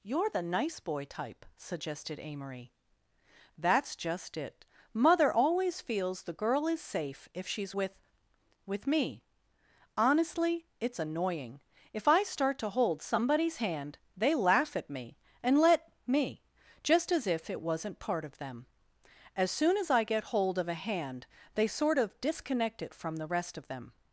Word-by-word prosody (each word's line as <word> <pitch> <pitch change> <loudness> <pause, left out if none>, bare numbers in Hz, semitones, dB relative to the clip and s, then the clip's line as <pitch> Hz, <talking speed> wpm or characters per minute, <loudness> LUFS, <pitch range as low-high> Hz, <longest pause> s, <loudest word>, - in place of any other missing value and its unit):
"You're 325 - 0
the - - -1
'nice 185 - -1
boy' 145 -5 -5
type," - - -10
suggested 155 -2 -7
Amory. 135 -5 -10 0.8
"That's 185 - +3
just 170 +2 -5
it. - - -8 0.3
Mother 310 +5 +7
always 350 +8 +3
feels 185 -5 -3
the 170 +1 -9
girl 265 +8 +2
is 330 -1 0
safe 140 -2 -6
if 185 +1 -7
she's 195 -2 -4
with 195 -1 -3 0.7
with 200 +5 -6
me. 305 +2 +1 0.7
Honestly, 330 +7 +3
it's 240 -5 -3
annoying. 155 -5 -3 0.3
If 215 +3 -7
I 325 +6 +8
start 275 -8 0
to 215 - -2
hold 200 -9 +1
somebody's 305 +7 +1
hand, 155 -9 -3 0.2
they 250 - +3
laugh 280 - +4
at - - -5
me, 125 -4 -9 0.3
and 260 +4 +5
let 330 0 +6 0.2
me, 275 +2 0 0.4
just 335 +3 +4
as 320 - +2
if 165 -3 -1
it - - -5
wasn't 165 +5 -4
part 170 -7 -3
of 150 -3 -12
them. 130 -4 -10 0.7
As 185 -1 +1
soon 335 - +4
as 375 -7 -2
I 235 -3 +5
get 220 +1 -2
hold 190 -3 +2
of 175 -2 -1
a 170 -1 -4
hand 155 - -5 0.3
they 215 +1 +3
sort 300 +5 +2
of 220 -5 -1
disconnect 250 -6 -2
it - - -8
from 160 -1 -6
the 155 0 -6
rest 175 0 -3
of 160 - -12
them." 130 -2 -10
210 Hz, 165 wpm, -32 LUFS, -, 0.8 s, I